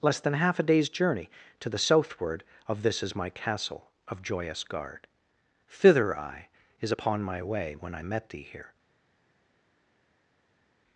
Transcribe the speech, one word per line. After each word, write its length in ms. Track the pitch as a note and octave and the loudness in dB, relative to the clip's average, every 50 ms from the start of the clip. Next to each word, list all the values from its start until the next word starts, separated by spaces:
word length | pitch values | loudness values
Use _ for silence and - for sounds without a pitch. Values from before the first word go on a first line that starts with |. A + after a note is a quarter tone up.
Less 180 | - D3 C3+ - | 4 2 2 2
than 140 | - D3 D3 | -2 -2 0
half 260 | D3 E3+ F3+ F3 - | 2 2 2 2 2
a 40 | D#3+ | 4
day's 260 | D#3 D#3+ D#3+ D3+ C#3 | 4 6 4 4 2
journey 400 | - - F3+ F3+ C#3 F#2 F2 - - - - - _ _ | 0 0 0 2 2 -2 -6 -10 -18 -20 -20 -20 _ _
to 100 | - A#2+ | -8 -6
the 80 | G#2+ | -4
southward 680 | G2+ - - D#3+ D#3+ D3 - - - F2+ D#2+ E2 - - _ - - _ | -2 4 6 6 6 4 2 -6 -6 -6 -4 -4 -8 -10 _ -20 -14 _
of 140 | - A2 G#2 | -6 -6 0
this 220 | G#2 A2+ G2+ - G#2 | 0 0 0 0 -4
is 120 | F#2+ F2 | -4 -4
my 140 | G2+ F2+ F2+ | -4 -6 -6
castle 600 | - - - A#2 G#2+ G#2 - - - - - _ _ _ _ | -8 -6 -4 -4 -2 -2 -4 -8 -8 -12 -14 _ _ _ _
of 160 | - - F#2 F#2+ | -12 -12 -10 -6
Joyous 400 | - G#2+ F2+ F2 D#2+ D#2+ - - | -6 -4 -4 -4 -6 -8 -10 -10
Gard. 440 | - - E2 D2 C#2 D2+ - - _ _ _ _ _ _ _ _ _ _ _ _ _ | -8 -8 -8 -8 -10 -14 -16 -20 _ _ _ _ _ _ _ _ _ _ _ _ _
Thither 480 | - - - G3 E3 C3+ G#2+ G2 D#2+ | -4 8 8 8 10 8 4 2 -2
I 300 | D2 D2+ C#2+ C2 D2 - _ _ _ _ _ _ _ | -4 -6 -10 -12 -16 -18 _ _ _ _ _ _ _
is 120 | - G#2+ | -4 -4
upon 340 | A2+ - - A2+ G#2+ G#2 | -4 0 0 -2 0 0
my 200 | G#2 F#2+ F#2 F2+ | -2 -4 -4 -6
way 320 | F2+ F#2+ A2 G#2 F2 D#2 D2+ D2+ | -6 -4 -4 -4 -4 -6 -8 -10
when 160 | F2+ F2+ F2 | -10 -10 -10
I 80 | D#2 | -8
met 260 | E2 F#2 G#2+ A2 - _ | -6 -4 -4 -4 -6 _
thee 180 | - D2 C#2+ - | -14 -14 -14 -14
here. 220 | - - - - _ _ _ _ _ _ _ _ _ _ _ _ _ _ _ _ _ _ _ _ _ _ _ _ _ _ _ _ _ _ _ _ _ _ _ _ _ _ _ _ _ _ _ _ _ | -16 -16 -18 -18 _ _ _ _ _ _ _ _ _ _ _ _ _ _ _ _ _ _ _ _ _ _ _ _ _ _ _ _ _ _ _ _ _ _ _ _ _ _ _ _ _ _ _ _ _